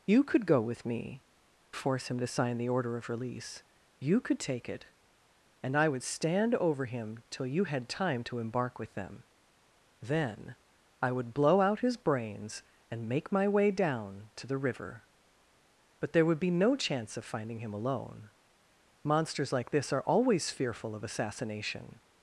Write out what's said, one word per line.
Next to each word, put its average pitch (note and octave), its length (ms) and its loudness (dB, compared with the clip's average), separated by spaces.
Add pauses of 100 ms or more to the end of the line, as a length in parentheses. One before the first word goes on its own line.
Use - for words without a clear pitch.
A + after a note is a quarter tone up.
You A#3 160 8
could C4+ 220 2
go C#3+ 160 6
with A#2 240 -4
me; B2 380 -4 (520)
force C3 320 -2
him B2 100 -4
to B2 100 -2
sign B2 300 0
the A#2+ 100 -2
order B2 280 0
of A#2 120 -10
release; A#2+ 540 -8 (380)
you E3 200 2
could - 200 -2
take - 280 -6
it; - 180 -10 (760)
and C3 160 -2
I D#3 100 6
would B2+ 140 0
stand G3+ 540 0
over C#3+ 300 2
him A2+ 440 -6
till - 160 -4
you D#3+ 200 2
had C3+ 220 -4
time C#3 360 -2
to A#2+ 160 -4
embark A#2+ 400 -2
with A2 160 -8
them; G2+ 300 -10 (760)
then B2+ 560 -4 (460)
I B2+ 100 2
would A#2+ 220 -2
blow D3+ 260 6
out G3+ 200 4
his B3 180 0
brains A2 640 -2 (280)
and A2+ 160 -6
make C3 240 -2
my G3 160 4
way G3+ 240 4
down A2 680 -2
to - 100 -12
the C3+ 100 -2
river. A2+ 460 -4 (1000)
But - 140 -4
there E3 100 8
would D#3+ 140 4
be F3+ 120 2
no F#3+ 240 4
chance C3 400 -4
of - 100 -6
finding A2+ 340 -8
him A2 160 -8
alone. A2+ 560 -4 (720)
Monsters D3+ 480 0
like B2 160 0
this D3 240 0
are C3+ 80 0
always G#3+ 480 4
fearful A2+ 460 -4
of G#2+ 100 -8
assassination." G#2+ 960 -6 (220)